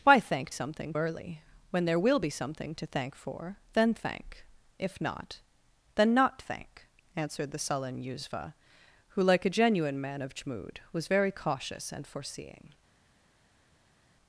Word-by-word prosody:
"Why 280 Hz, -2 st, +12 dB
thank 170 Hz, -9 st, -2 dB
something 155 Hz, +1 st, -6 dB
early? 165 Hz, +1 st, -3 dB, 0.3 s
When 180 Hz, -1 st, +2 dB
there 165 Hz, 0 st, +4 dB
will 260 Hz, +9 st, +6 dB
be 155 Hz, -, -1 dB
something 150 Hz, +1 st, -6 dB
to 160 Hz, -, -7 dB
thank 140 Hz, -3 st, -4 dB
for, 170 Hz, +8 st, -9 dB, 0.2 s
then 225 Hz, +1 st, +6 dB
thank; -, -, -8 dB, 0.3 s
if -, -, -5 dB
not, -, -, -5 dB, 0.6 s
then 215 Hz, +2 st, +7 dB
not 260 Hz, +1 st, +5 dB
thank," -, -, -10 dB, 0.3 s
answered 155 Hz, -2 st, -3 dB
the 155 Hz, -, -7 dB
sullen 135 Hz, -3 st, -2 dB
Yuzva, 130 Hz, +2 st, -8 dB, 0.6 s
who, 195 Hz, -, +1 dB
like 185 Hz, 0 st, +6 dB
a -, -, +5 dB
genuine 175 Hz, -10 st, +4 dB
man 140 Hz, 0 st, -5 dB
of 130 Hz, +1 st, -7 dB
Jmud, 130 Hz, -5 st, -8 dB, 0.2 s
was 165 Hz, -2 st, -3 dB
very 195 Hz, +2 st, +4 dB
cautious -, -, -4 dB
and -, -, -9 dB
foreseeing. -, -, -11 dB
160 Hz, 145 wpm, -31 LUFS, 140-195 Hz, 0.6 s, Why